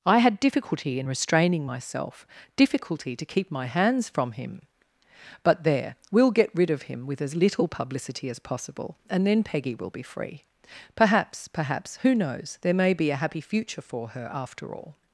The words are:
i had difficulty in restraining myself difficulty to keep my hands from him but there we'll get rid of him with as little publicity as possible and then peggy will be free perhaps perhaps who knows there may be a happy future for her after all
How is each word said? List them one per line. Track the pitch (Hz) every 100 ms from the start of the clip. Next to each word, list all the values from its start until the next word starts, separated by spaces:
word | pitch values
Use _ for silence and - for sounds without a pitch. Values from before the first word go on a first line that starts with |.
i | - 226
had | 240 202
difficulty | 277 277 - 156 147 127
in | 135
restraining | 131 - 160 175 170
myself | 139 123 - 135 - - - - -
difficulty | - 269 269 - 160 139 120
to |
keep | 156 196 185
my | 143 127
hands | 165 208 262 226
from | - 123
him | 110 123 190 _ _ _ _ _ - - -
but | - 156
there | 160 139 - - _
we'll | 202 262
get | 220 208
rid | 165 175
of | 143
him | - 127 131
with | 139
as | 143 165
little | 196 - 170
publicity | - 131 131 - 131 135
as | 117
possible | - 127 - - - - _
and | 185
then | 196 214
peggy | 208 156 131 113
will | 90
be | -
free | - - - 151 _ _ _ - - -
perhaps | 220 208 - - -
perhaps | - 143 135 - -
who | 262
knows | 247 156 120 151 -
there | 180
may | 185 185
be | 180 151
a | 139
happy | 156 165
future | - 214 220 -
for | - 123 113
her | 131 117
after | 143 127 - -
all | - - 147 _